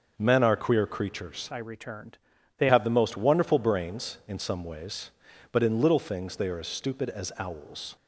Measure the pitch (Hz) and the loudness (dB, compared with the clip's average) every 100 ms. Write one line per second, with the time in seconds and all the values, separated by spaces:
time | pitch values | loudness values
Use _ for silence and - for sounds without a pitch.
0 | _ - 107 131 117 104 - 113 101 - | _ -2 4 6 6 2 2 2 2 -2
1 | 101 - 87 - - 127 113 110 - 107 | -4 -6 -12 -12 -12 -10 -10 -12 -12 -12
2 | 113 - _ _ _ _ 135 123 110 120 | -14 -20 _ _ _ _ 6 6 6 4
3 | 110 101 117 165 165 143 113 98 85 104 | 2 2 2 2 4 2 4 0 -2 -8
4 | - - - 98 - 92 85 78 90 - | -10 -12 -10 -8 -4 -6 -6 -10 -10 -12
5 | - _ - - - 120 117 113 156 160 | -14 _ -20 -20 -2 2 2 4 4 2
6 | - 95 90 - 95 85 80 - 135 131 | 0 -6 -6 -4 -4 -4 -8 -6 -6 -4
7 | 120 104 95 - 95 80 73 - - - | -6 -6 -10 -8 -8 -10 -14 -14 -16 -16